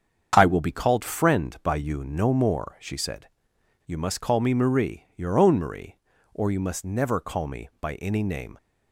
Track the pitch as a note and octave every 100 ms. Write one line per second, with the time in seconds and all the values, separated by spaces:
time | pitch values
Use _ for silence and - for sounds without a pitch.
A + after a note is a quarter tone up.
0 | _ _ _ - F#2+ F2 E2 - B2 B2
1 | - - E3 B2+ C2 - E3+ D2 G#2 G2+
2 | F#2+ D3+ A3 C3 A#2+ D2+ - - - C#2
3 | C#2+ G#1 - _ _ _ _ _ - E2
4 | F2 - - A#2+ B2 B2 B2+ C3 G#2 -
5 | _ - F2 G#2+ G3 A#2+ D2 G1+ - _
6 | _ _ _ - G#2 F#2+ F#2 F2 F#2+ G#2+
7 | C3 G2+ - F#2+ D2+ B1 A1+ _ D2+ C#2+
8 | F#2 G#2+ G#2 D2 A#1 - _ _ _